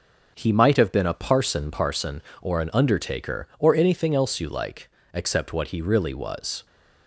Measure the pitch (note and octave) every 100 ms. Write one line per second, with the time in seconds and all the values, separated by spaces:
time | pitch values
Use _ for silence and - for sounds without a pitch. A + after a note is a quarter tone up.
0 | _ _ _ - A2+ G#2+ B2 C3+ A2 G2+
1 | F2 - - C3 - D2 D2 - D2 -
2 | D#2 C#2+ - - F#2 E2+ D#2 A#2 C#3 F#2+
3 | - C2 - G#1+ - _ D#3+ D3 F3+ F3
4 | D#3+ C#3 C3 - D2+ B1+ G1+ - - _
5 | _ F2 - F2+ E2 D#2+ D2+ F2 E2+ A2
6 | D#2+ B1+ A1 G1+ - - - _ _ _